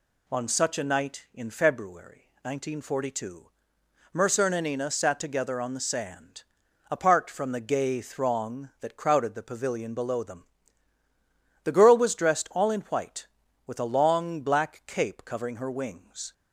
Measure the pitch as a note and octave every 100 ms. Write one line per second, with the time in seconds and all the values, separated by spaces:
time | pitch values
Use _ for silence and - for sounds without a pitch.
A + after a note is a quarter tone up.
0 | _ _ _ C3 A#2 - E3 D#3+ C#3 C#3
1 | C#3 - - - A2+ - D#3+ B2 G2 F2
2 | - - _ _ B2+ C#3 D#3 D3+ - C3+
3 | C3+ - G#2 F2 - _ _ _ _ _
4 | _ D#3+ G3 - F#3+ F3+ D#3 C#3 C#3+ -
5 | D#3 C#3+ D#3 C3+ B2+ B2 B2 C3 - C3
6 | G2 - - - _ _ _ _ _ D3
7 | F#3 E3+ - - C3+ B2 A2+ C#3 C3 B2+
8 | - - C3 A#2 A2 B2+ C#3 _ - -
9 | D#3 D3 A#2 G#2+ - A#2 C3 A#2+ A2+ A#2
10 | B2 B2 G#2+ F2 _ _ _ _ _ _
11 | _ _ _ _ _ _ - D3+ A3 A#3+
12 | A#3 - E3 D3+ - F3+ G#3+ G#3+ - C3+
13 | E2+ - - _ _ _ - B2+ A#2+ B2+
14 | D#3 E3 E3+ E3 C3+ C#3+ D#3 - - -
15 | B2 - - A#2 B2 A#2 C3 C3 B2+ F2+
16 | _ - - _ _